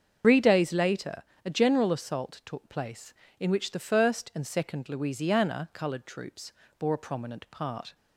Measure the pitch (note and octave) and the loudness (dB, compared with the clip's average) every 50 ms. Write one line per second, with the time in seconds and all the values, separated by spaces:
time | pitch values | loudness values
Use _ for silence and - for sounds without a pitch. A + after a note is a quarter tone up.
0 | _ _ _ _ - A3 B3+ C4+ A#3 A#3 G3 F#3 F3 - F3 F3 F3 F#3 G3+ - | _ _ _ _ 6 6 6 8 8 6 6 6 4 2 2 0 2 2 0 -2
1 | - - - - - _ _ _ _ F#3+ D#3+ - A#3 B3 C#4 C4 A#3 F#3+ E3 C#3+ | -4 -10 -10 -10 -16 _ _ _ _ -8 2 4 4 4 6 4 2 2 0 -2
2 | - - D#3 C3 C3 - - - _ - - - _ _ - D3+ C3 A2+ A#2 - | -2 -6 -4 -4 -4 -6 -12 -20 _ -12 -12 -12 _ _ -8 -8 -8 -8 -10 -16
3 | - - _ _ - _ _ _ F#3 F3+ F#3+ G3+ - - - F3 - - A3 A3 | -18 -20 _ _ -20 _ _ _ 0 0 0 0 -2 -6 -8 -10 -4 2 4 4
4 | A3+ A#3 A3+ - - - _ D#3 C#3+ - - F3 D#3+ - - C#3+ B2+ - C#3+ C3+ | 4 4 2 -2 -10 -10 _ -8 -8 -2 -4 -4 -4 -2 -8 -8 -8 -8 -6 -4
5 | D3 C#3+ C3+ A#2 D#3 E3 G3+ A3+ G#3+ D#3+ B2 B2+ D#3 - _ - D#3+ D3 C3 B2+ | -4 -4 -4 -2 0 2 2 2 2 2 -2 -6 -8 -10 _ -8 -6 -6 -6 -6
6 | - - - - B2 - _ - - - _ _ - _ _ _ D#3 D3+ D#3 D3+ | -10 -14 -14 -12 -12 -12 _ -16 -18 -18 _ _ -20 _ _ _ -2 -2 -2 -2
7 | - - C#3+ A#2+ A#2 A#2+ A#2+ A2+ - _ - - D#3+ C3+ A#2+ - - - - _ | -4 -8 -8 -6 -6 -8 -10 -12 -16 _ -10 -6 -6 -6 -6 -8 -10 -14 -18 _
8 | _ _ _ | _ _ _